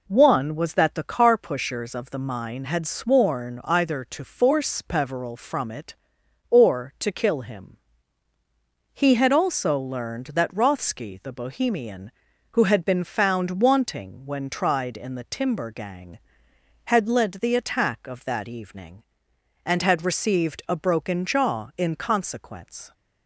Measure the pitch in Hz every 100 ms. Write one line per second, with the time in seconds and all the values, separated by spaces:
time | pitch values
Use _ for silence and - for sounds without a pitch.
0 | _ 202 294 156 143 156 165 - 160 -
1 | - - 233 226 - 135 - 120 120 123
2 | 127 135 135 123 113 123 131 175 160 -
3 | 226 269 196 127 123 120 - 175 170 143
4 | 127 - 139 - 247 302 - - - 170
5 | 135 127 123 117 - 151 117 117 - -
6 | _ _ _ _ _ 240 214 123 127 _
7 | - - 214 147 110 104 95 - _ _
8 | _ _ _ _ _ _ _ _ _ -
9 | 277 233 262 285 370 - 170 143 131 131
10 | 117 117 131 147 170 180 254 294 - -
11 | 107 92 139 127 123 - 254 180 117 95
12 | 98 _ _ _ _ - 190 202 170 180
13 | 175 - 196 185 180 185 247 269 247 127
14 | 98 104 135 143 135 - 175 139 127 113
15 | 123 127 120 - 269 226 117 110 104 92
16 | 90 85 _ _ _ _ _ _ - 233
17 | 208 240 214 185 240 240 - - 180 117
18 | - 123 - 117 104 120 101 98 82 95
19 | _ _ _ _ _ _ - 175 180 175
20 | 165 - 220 185 165 - - 170 185 165
21 | - 175 180 277 254 113 107 - 175 160
22 | - 208 - 117 - 92 - - - _
23 | _ _